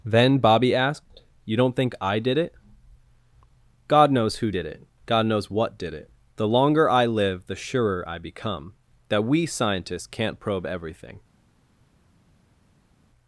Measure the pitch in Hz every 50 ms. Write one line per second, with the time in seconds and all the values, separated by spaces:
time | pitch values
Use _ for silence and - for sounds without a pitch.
0 | - 110 104 113 123 131 139 135 113 110 110 113 123 127 104 127 127 139 151 -
1 | _ - - - _ _ _ _ _ - 110 110 127 127 123 - 131 123 - -
2 | 95 95 101 110 110 127 131 151 170 - - - _ - - - - - - _
3 | _ _ _ _ _ _ _ - _ _ _ _ _ _ _ _ _ - 147 151
4 | 151 143 135 123 110 107 - - 120 110 92 90 80 78 - - - _ _ _
5 | - - 117 113 110 110 110 104 101 - 95 107 117 - 104 - 92 80 76 76
6 | - _ - _ _ _ _ - 110 104 113 123 135 147 151 156 160 - 120 123
7 | 123 117 113 107 101 98 92 90 - - 95 - - - - 127 117 104 95 90
8 | 85 - 85 82 82 82 - - - 113 98 78 73 90 - _ _ _ _ _
9 | _ _ 110 104 107 117 143 165 170 - - - 120 107 98 92 82 - 90 82
10 | - - - - 113 101 - - - 113 101 92 85 73 92 90 82 80 78 -
11 | - - - - _ _ _ _ _ _ _ _ _ _ _ _ _ _ _ _
12 | _ _ _ _ _ _ _ _ _ _ _ _ _ _ _ _ _ _ _ _
13 | _ _ _ _ _